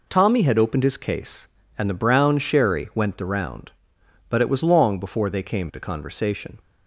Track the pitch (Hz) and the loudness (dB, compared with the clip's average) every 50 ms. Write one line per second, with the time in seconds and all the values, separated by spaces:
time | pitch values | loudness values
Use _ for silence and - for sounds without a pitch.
0 | _ _ - 185 190 214 240 254 185 139 113 110 113 110 - 135 123 135 - - | _ _ 2 2 4 4 4 4 4 4 4 4 2 2 2 0 0 0 -2 -2
1 | - - 82 - - - - - - _ _ _ _ _ _ - 104 101 95 87 | -6 -6 -6 -6 -6 -12 -14 -14 -18 _ _ _ _ _ _ -4 -4 -4 -2 0
2 | 110 113 127 135 143 147 147 143 - - - 143 123 104 90 73 76 - _ 113 | 2 2 4 4 4 4 2 0 -2 0 2 2 2 2 0 -2 -4 -6 _ -2
3 | 107 101 95 - 92 90 98 101 90 67 60 52 - - _ _ _ _ _ _ | -2 -2 -4 -6 -6 -4 -4 -4 -4 -6 -8 -14 -16 -20 _ _ _ _ _ _
4 | _ _ _ _ _ _ - 117 120 117 135 127 156 170 175 165 135 110 98 92 | _ _ _ _ _ _ 0 0 2 2 0 0 2 4 4 6 4 4 2 -2
5 | 95 - - 117 104 98 87 98 92 - - 98 90 78 - - - - 85 76 | -6 -6 -4 -2 -2 -2 -2 -6 -6 -4 -4 -4 -4 -4 -8 -10 -8 -6 -6 -6
6 | 71 73 - - 113 104 101 - - - - - _ _ _ _ _ | -8 -10 -6 -4 -2 -2 -2 -4 -8 -16 -18 -18 _ _ _ _ _